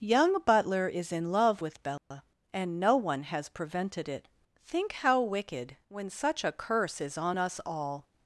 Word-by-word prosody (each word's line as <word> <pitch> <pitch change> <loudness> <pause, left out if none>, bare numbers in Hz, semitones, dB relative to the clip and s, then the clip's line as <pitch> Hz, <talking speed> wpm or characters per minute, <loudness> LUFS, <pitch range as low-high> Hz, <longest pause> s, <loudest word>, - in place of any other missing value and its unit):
Young 305 - +5
Butler 190 -4 +5
is 175 0 -4
in 170 0 -2
love 215 -1 +4
with 160 -2 -8
Bella, 140 0 -8 0.3
and 180 -3 -3
no 220 +7 +6
one 140 - 0
has 150 -1 -5
prevented 175 0 -5
it. 140 -2 -8 0.4
Think 370 +6 -2
how 255 -3 +5
wicked 200 - -3
when 200 -1 -8
such 300 +8 -1
a - - +1
curse 225 -8 -1
is 145 +1 -5
on 175 +3 -1
us 180 0 -1
all." 145 -3 -6
185 Hz, 175 wpm, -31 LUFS, 155-225 Hz, 0.4 s, no